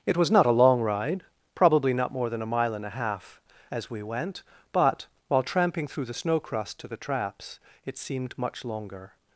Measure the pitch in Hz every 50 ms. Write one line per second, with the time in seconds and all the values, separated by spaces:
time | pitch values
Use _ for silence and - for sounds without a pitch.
0 | _ 202 190 170 170 143 214 208 143 120 120 117 123 131 127 123 113 107 104 101
1 | 107 135 180 190 - _ _ _ _ _ _ - 185 165 151 147 131 135 123 123
2 | 127 - - 131 123 117 113 113 110 113 117 117 120 117 110 104 104 104 104 127
3 | 123 110 104 95 - - - _ _ _ _ - - _ - 120 110 - 117 107
4 | 104 107 113 120 147 196 185 - _ _ - - _ _ - - 147 139 - -
5 | - _ _ _ _ _ 143 131 127 - - 185 175 175 - 170 147 147 - 151
6 | 135 117 117 - - 160 160 156 - - 131 110 104 - - - - 90 117 -
7 | - - 139 123 104 98 - - - - - _ _ - - _ _ 135 - -
8 | - - 139 131 127 127 - - 123 - - - - 120 110 110 107 98 98 95
9 | 95 98 _ _ _ _ _